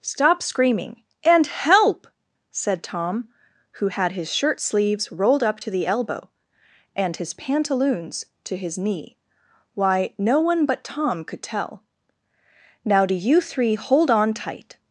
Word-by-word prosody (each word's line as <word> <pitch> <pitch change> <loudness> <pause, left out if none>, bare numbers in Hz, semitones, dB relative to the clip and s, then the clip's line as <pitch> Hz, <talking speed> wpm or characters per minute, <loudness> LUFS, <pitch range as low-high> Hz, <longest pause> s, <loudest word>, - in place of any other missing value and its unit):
"Stop 330 +5 +3
screaming, 240 -4 0 0.2
and 335 -1 +7
help," 400 +9 +4 0.4
said 195 -5 -2
Tom, 180 +8 -5 0.5
who 200 - -2
had 185 -1 -1
his 170 -4 -6
shirt 300 +1 +1
sleeves 210 0 0
rolled 245 +9 +2
up 215 -1 0
to 215 +1 -8
the 185 -2 -2
elbow, 215 +5 -3 0.7
and 185 -4 -2
his 175 -2 -6
pantaloons 270 - -2 0.2
to 185 - -5
his 175 -2 -6
knee 200 +2 -5 0.6
why, 190 -1 +1
no 235 +9 +3
one 330 -1 +2
but 260 - -2
Tom 275 - -3
could - - -11
tell. - - -6 1.0
"Now 195 -2 +4
do 190 - 0
you 250 - +4
three 245 -9 -1
hold 265 +7 +3
on 220 -1 +3
tight - - -10
215 Hz, 145 wpm, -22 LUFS, 190-280 Hz, 1.0 s, and